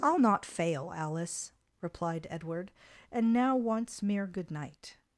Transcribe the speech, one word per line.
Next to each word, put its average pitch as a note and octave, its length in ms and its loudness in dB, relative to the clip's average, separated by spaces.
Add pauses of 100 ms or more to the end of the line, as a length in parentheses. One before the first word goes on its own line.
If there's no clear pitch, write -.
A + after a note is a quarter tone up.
"I'll D#4 200 4
not A3 260 6
fail, E3 500 -2
Alice," D#3+ 580 -6 (280)
replied E3 480 -4
Edward, E3 420 -8 (400)
"and A3+ 220 4
now B3+ 240 4
once A3+ 460 -2
mere G3+ 240 0
good F3+ 240 -6
night." - 480 -10 (180)